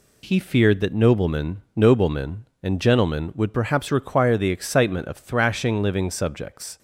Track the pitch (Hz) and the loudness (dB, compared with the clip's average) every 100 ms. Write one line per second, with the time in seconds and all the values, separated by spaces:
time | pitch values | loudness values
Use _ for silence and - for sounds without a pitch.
0 | _ _ - 185 - 127 110 98 98 110 | _ _ -4 -4 0 2 4 4 -2 2
1 | 113 113 87 76 76 101 _ - 110 123 | 4 4 0 -2 -4 -8 _ 2 4 6
2 | 90 73 69 98 123 _ 95 92 117 123 | 2 -2 -6 -10 -16 _ -6 0 2 2
3 | 90 76 82 - 107 123 110 143 - 139 | 2 -2 -6 -4 -4 -4 -2 -4 -2 -4
4 | - 139 123 113 98 90 - 139 117 90 | -2 0 2 2 0 -2 -2 0 0 -2
5 | - - - 120 117 107 120 107 101 95 | -8 -14 -6 -2 -2 -2 -2 0 0 -2
6 | 92 - 87 71 55 _ - - | -4 -4 -6 -6 -14 _ -18 -18